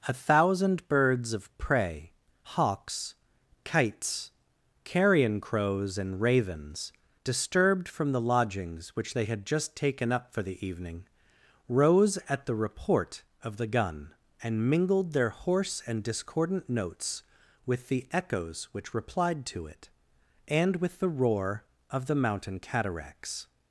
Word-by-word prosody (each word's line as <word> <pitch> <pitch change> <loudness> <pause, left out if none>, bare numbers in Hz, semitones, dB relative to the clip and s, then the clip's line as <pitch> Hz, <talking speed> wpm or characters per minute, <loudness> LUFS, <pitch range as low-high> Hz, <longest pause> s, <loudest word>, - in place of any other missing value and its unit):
A 130 - 0
thousand 180 +7 +4
birds 130 -4 +4
of 105 -1 -7
prey, 85 - 0 0.3
hawks, - - -2 0.5
kites, - - 0 0.5
carrion 160 - +5
crows, 100 -2 -2
and 95 -2 -5
ravens, 90 - +1 0.3
disturbed 180 +8 +3
from 150 -3 -2
the 125 -2 +1
lodgings 100 -9 -1
which 110 - -4
they 115 -3 0
had 105 -3 -5
just 155 +5 -1
taken 135 -5 0
up 125 0 -2
for 110 - -2
the 95 -2 -7
evening, 90 -1 -9 0.6
rose 175 +10 +6
at 140 0 -3
the 120 - 0
report 110 -1 -1 0.2
of 115 -3 -8
the 120 - -3
gun, 85 -10 -2 0.3
and 115 0 -1
mingled 180 +3 +3
their 125 -5 +3
hoarse 190 - -1
and 115 -2 -3
discordant 165 - -2
notes 110 -9 -3 0.5
with 125 0 -2
the 130 -1 -2
echoes 95 - -3
which - - -9
replied 175 -7 -1
to 85 -8 -7
it, 75 - -20 0.6
and 170 +5 +3
with 180 0 -3
the 185 - +2
roar 110 - 0 0.3
of 130 -1 -3
the 150 - +1
mountain 105 -7 -1
cataracts. 85 - -5
120 Hz, 135 wpm, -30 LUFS, 100-155 Hz, 0.6 s, rose